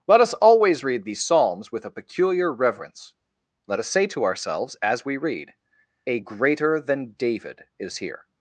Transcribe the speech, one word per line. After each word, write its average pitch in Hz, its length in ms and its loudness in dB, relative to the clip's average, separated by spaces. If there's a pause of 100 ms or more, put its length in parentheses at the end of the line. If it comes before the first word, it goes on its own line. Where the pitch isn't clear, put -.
Let 220 120 8
us 226 140 4
always 208 500 6
read 123 220 -2
these 104 180 -8
Psalms 110 480 2
with 107 140 -8
a 104 60 -12
peculiar 180 600 -2
reverence. 113 640 -4 (540)
Let 98 120 -2
us 113 100 -6
say 196 200 0
to 139 160 -4
ourselves 92 580 -4
as 117 220 -2
we 139 140 -6
read," 131 360 -8 (540)
A 120 120 -2
greater 147 640 -2
than 135 380 -6
David 113 460 -6 (160)
is 95 180 -10
here." - 300 -12 (140)